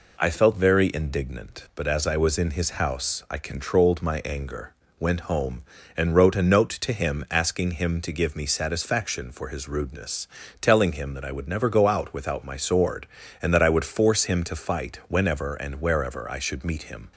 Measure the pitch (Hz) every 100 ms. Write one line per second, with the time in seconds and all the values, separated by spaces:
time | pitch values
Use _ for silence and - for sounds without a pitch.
0 | _ - 85 - 110 107 95 95 95 78
1 | 76 69 65 62 50 - - - 73 76
2 | 80 78 80 76 85 73 82 - 71 65
3 | - - - 73 - 67 - 92 90 82
4 | 82 78 73 73 67 - - _ _ _
5 | 82 87 - 80 67 64 - - - -
6 | 82 82 92 98 90 101 117 - - 107
7 | 82 73 - 82 85 - 90 82 87 82
8 | - 76 82 78 76 - 78 82 - 117
9 | - - 62 - 67 69 67 73 69 73
10 | - - - - - - - 110 92 71
11 | 69 67 67 69 69 98 120 107 101 101
12 | - 73 73 71 69 69 - 90 87 -
13 | - - - - 82 85 80 80 - -
14 | 110 107 - 90 85 82 - 85 65 -
15 | - 90 95 76 71 71 71 69 82 78
16 | 65 60 57 67 - - 85 78 - 55
17 | 50